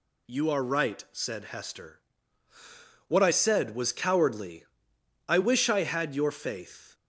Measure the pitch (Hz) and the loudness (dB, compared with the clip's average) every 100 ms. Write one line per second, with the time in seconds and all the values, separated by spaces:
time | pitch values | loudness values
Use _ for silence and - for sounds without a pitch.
0 | _ _ - 127 156 143 127 139 135 98 | _ _ -8 -2 0 2 0 2 0 -2
1 | - - - 110 101 113 - - 85 78 | -12 -8 -8 -8 -8 -10 -10 -12 -16 -20
2 | _ _ _ _ _ - - - - _ | _ _ _ _ _ -20 -20 -20 -20 _
3 | _ 175 185 156 220 208 120 110 123 - | _ 4 4 4 2 2 0 -2 -4 -2
4 | 180 185 147 107 95 82 _ _ _ _ | 0 4 4 0 -10 -12 _ _ _ _
5 | _ _ - 175 196 254 - 208 151 165 | _ _ 0 2 4 2 2 0 0 -2
6 | 165 139 147 143 139 98 87 - - _ | -4 0 -2 -2 -6 -6 -10 -20 -20 _